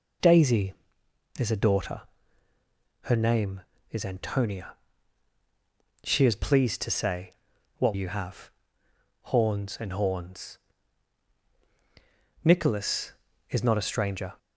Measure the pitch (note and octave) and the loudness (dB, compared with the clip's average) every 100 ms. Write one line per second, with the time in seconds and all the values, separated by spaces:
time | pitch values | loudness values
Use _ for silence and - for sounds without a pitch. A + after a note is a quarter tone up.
0 | _ _ E3+ E3+ C#3 A2+ F#2+ - _ _ | _ _ 6 6 6 2 0 -8 _ _
1 | _ _ _ - G#2+ G#2 G#2+ G2 - - | _ _ _ -6 -2 2 2 2 -2 -10
2 | - _ _ _ _ _ _ _ _ _ | -12 _ _ _ _ _ _ _ _ _
3 | - A#2+ A2+ A#2 G2+ F#2+ - _ _ A2 | -2 0 2 0 -2 -6 -14 _ _ -8
4 | G2 F#2 - - A2+ G2 - - _ _ | -8 -8 -4 -2 -2 -4 -10 -20 _ _
5 | _ _ _ _ _ _ _ _ _ _ | _ _ _ _ _ _ _ _ _ _
6 | - - C3 G#2+ - C#3 B2 - - - | -6 2 2 2 2 2 2 -2 -6 -4
7 | G#2 F2+ F#2+ _ _ _ _ _ B2 G2 | -4 -4 -10 _ _ _ _ _ -2 0
8 | F#2 G2+ F2+ - - _ _ _ _ _ | -4 -4 -8 -12 -20 _ _ _ _ _
9 | _ _ - B2+ A2 G2+ G2 - G#2 F#2 | _ _ 0 2 2 0 -6 -8 -6 -2
10 | G2 F#2 F2 F#2 - - _ _ _ _ | -2 -2 -8 -14 -18 -20 _ _ _ _
11 | _ _ _ _ _ _ _ _ _ _ | _ _ _ _ _ _ _ _ _ _
12 | _ _ _ _ D#3 F3 C#3+ G#2 - - | _ _ _ _ 2 4 4 -2 -4 -8
13 | - _ _ _ _ A#2 A#2+ G#2+ - - | -10 _ _ _ _ -2 2 0 0 -4
14 | G2+ F#2+ F#2 - _ | -4 -4 -10 -12 _